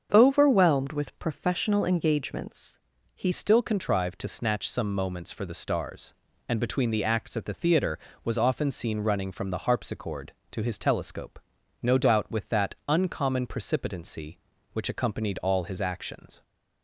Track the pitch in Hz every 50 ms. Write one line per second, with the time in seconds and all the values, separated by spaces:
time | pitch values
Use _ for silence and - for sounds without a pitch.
0 | _ _ - 214 247 269 269 - 285 294 247 196 185 170 147 135 135 139 151 147
1 | 147 - _ _ - 165 151 _ _ 180 180 - - 214 208 202 196 - 185 170
2 | - 160 151 147 139 - - - - - - - - - - _ _ _ _ _
3 | _ _ _ _ - 180 175 - - - 214 240 240 - 220 190 - - 113 92
4 | 90 90 - _ - 104 - - 120 110 107 107 - - - - 110 101 101 98
5 | 95 92 92 90 85 - - - 101 85 87 - - - 92 85 73 67 - -
6 | - - _ _ _ _ _ _ _ - 120 110 120 - - - 123 117 110 110
7 | 98 110 113 113 _ - - 117 - - 98 - - 170 170 147 101 85 78 -
8 | - - - _ _ 120 110 110 113 127 127 - 151 143 135 - - 113 107 107
9 | 104 110 104 98 95 95 - - 101 95 90 82 - - 123 - - - 104 -
10 | - 85 78 71 67 - _ _ _ _ - 113 107 120 107 - - 143 123 95
11 | 82 - - - 67 - _ - _ _ _ _ _ _ _ _ - 120 127 131
12 | 127 123 113 107 - _ 110 107 - _ 120 104 101 - - _ _ - 151 170
13 | 190 175 - - 151 135 131 127 127 - - 113 - - - 143 - 107 101 87
14 | 82 - - - 76 76 - _ _ _ _ _ _ _ _ 113 - - 107 -
15 | - 117 104 - 110 104 95 - - 95 95 95 87 90 95 92 98 92 90 -
16 | - - - - - - - - _ _ _ _ _ _ _ _